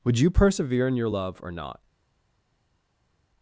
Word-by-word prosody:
Would 120 -3 0
you 160 +9 +4
persevere 135 -11 +1
in 130 - -1
your 115 -2 -2
love, 95 -4 -6
or 90 - -11
not? 85 -4 -13
120 Hz, 140 wpm, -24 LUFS, 95-130 Hz, -, you